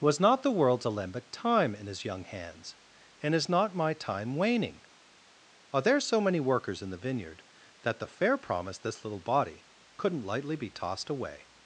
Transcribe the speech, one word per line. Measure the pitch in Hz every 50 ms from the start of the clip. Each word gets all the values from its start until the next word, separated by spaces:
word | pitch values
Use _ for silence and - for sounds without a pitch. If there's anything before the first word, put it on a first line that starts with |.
Was | 143 147 147 151
not | 185 214 262 262
the | - 285
world's | 233 185 143 123 127 117 -
alembic, | 120 107 104 95 92 92 123 - -
Time, | - - - 233 240 220 175 120 104
in | 104 104
his | 101 98 - -
young | 107 95 95 90
hands, | - - 95 87 85 80 80 - - - - - - - - - - - -
and | - 151 160
is | 165 143
not | - 175 180 208 214 185
my | 180 160 156 156
time | - - - 101 98 104 120 135
waning? | 151 185 226 247 233 156 87 - - - - - - - - - - - - - - - - - - - -
Are | - 135 135
there | 220 269 294
so | 277 - 233 220
many | 208 190 185 165
workers | 139 131 131 120 - - 95 82
in | 101 95
the | 92
vineyard | 87 104 131 131 120 90 80 80 - - - - - - - - - -
that | 117 113 -
the | 107
fair | - - - 175 220 269
promise | 269 - - 98 87 90 98 95 -
this | - 117 107 - -
little | 110 104 98
body | 85 117 123 143 120 87 78 80 - - - - - - -
couldn't | - - 202 180 143 104
lightly | 95 104 131 143 143 156
be | 151 127 95
tossed | - - - 87 95 - -
away? | - 147 131 107 78 71 - - - - - -